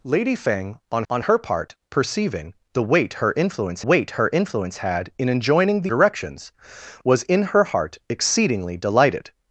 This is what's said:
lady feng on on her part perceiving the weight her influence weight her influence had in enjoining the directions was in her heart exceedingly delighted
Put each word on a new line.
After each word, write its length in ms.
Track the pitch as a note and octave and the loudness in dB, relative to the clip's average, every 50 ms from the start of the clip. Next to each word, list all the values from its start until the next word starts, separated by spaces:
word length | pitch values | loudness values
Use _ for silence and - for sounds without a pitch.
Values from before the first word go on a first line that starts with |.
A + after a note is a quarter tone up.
| _ | _
lady 320 | B2+ C#3 F#3+ A#3 C4 B3+ | 0 0 0 0 -2 -4
feng 440 | G#3+ - B2+ G#2 F#2+ F#2+ G2 G#2+ - _ _ | -2 0 -2 -2 -2 -4 -8 -12 -14 _ _
on 120 | A#2 A#2 A2 _ | -4 -4 -2 _
on 120 | B2 B2 | -4 -2
her 160 | A#2 - A3 A3+ | 2 0 0 0
part 380 | - - G2 E2 E2 - - _ _ _ | 0 -2 -4 -4 -4 -8 -14 _ _ _
perceiving 600 | - D3 B2+ - - G#2+ G#2+ G2+ G#2 E2+ D2+ E2 - _ _ _ _ | -2 -2 -2 0 -2 -2 -2 -2 -4 -6 -10 -10 -16 _ _ _ _
the 80 | B2+ | -2
weight 320 | A2+ G#2 D3 F3 B2 - - | 0 2 2 2 2 0 -4
her 180 | - A#2 G#2+ - | -2 -2 0 0
influence 480 | D3 F3 G3 - - G#2 F2+ F2 - | 0 -2 -2 -2 -4 -4 -4 -4 -4
weight 300 | - A#2+ F3 D#3+ G2 - | 0 2 2 2 2 -4
her 180 | - - A2+ - | -2 -2 0 0
influence 460 | - E3+ G3+ - - A2 F#2 F2+ - - | 2 -2 -2 -2 -4 -4 -4 -4 -6 -6
had 340 | - F#2+ F2 F2 F#2 - _ - | -4 -4 -4 -4 -6 -8 _ -4
in 100 | C3 B2+ | -2 0
enjoining 540 | B2 B2+ A2+ B2+ D3 E3+ F#3+ G3+ G#3 G#3 | 0 0 2 2 4 4 4 2 0 -2
the 100 | F3 | -2
directions 640 | C3 A2+ B2+ F#3 G#3 - - - D#2 C#2 - - - _ _ - - - - - - - - _ | -2 2 4 2 2 2 -2 -12 -12 -12 -16 -20 -20 _ _ -20 -20 -20 -20 -20 -20 -20 -2 _
was 180 | B2 B2+ B2+ | 4 4 4
in 220 | - - F3+ G3 G#3 | 4 2 2 2 2
her 180 | F#3 - G3+ | 4 4 2
heart 360 | G3+ - - F#2 D#2+ D#2 - - _ _ | 2 4 0 -2 -2 -4 -8 -18 _ _
exceedingly 680 | A2+ - - - - A#3 A3+ E3+ A#2 G2 F2+ F2 F2 | -6 -4 -2 0 2 2 2 2 0 -2 -4 -6 -6
delighted 540 | F2 - G#2 G#2 B2 C#3+ C3+ F2 - - - _ _ _ _ | -4 -4 2 4 6 6 6 4 -2 -10 -14 _ _ _ _